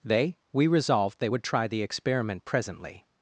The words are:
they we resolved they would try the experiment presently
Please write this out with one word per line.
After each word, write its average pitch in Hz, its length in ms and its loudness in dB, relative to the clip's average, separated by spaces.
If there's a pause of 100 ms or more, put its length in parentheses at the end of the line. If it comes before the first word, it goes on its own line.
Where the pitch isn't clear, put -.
they 120 320 2 (160)
we 139 140 4
resolved 135 540 2
they 117 100 0
would 113 160 -2
try 113 240 -2
the 107 140 -4
experiment 107 640 -4
presently 95 600 -6 (180)